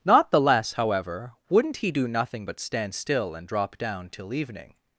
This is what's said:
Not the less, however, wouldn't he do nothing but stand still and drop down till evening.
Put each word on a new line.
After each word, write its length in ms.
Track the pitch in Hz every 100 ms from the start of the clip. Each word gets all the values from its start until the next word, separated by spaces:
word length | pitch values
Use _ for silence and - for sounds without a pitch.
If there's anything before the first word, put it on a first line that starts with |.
Not 280 | 175 254 330
the 100 | 160
less, 320 | 139 120 104
however, 600 | - 113 98 90 87 123 _ _
wouldn't 280 | 196 320 -
he 140 | 202
do 160 | 139 123
nothing 380 | 117 123 113
but 140 | 98 -
stand 360 | - 120 104
still 400 | - - 139 95
and 120 | 80 87
drop 300 | 107 98 -
down 320 | 117 95 90
till 240 | - 98
evening. 420 | 139 135 98 67 _ _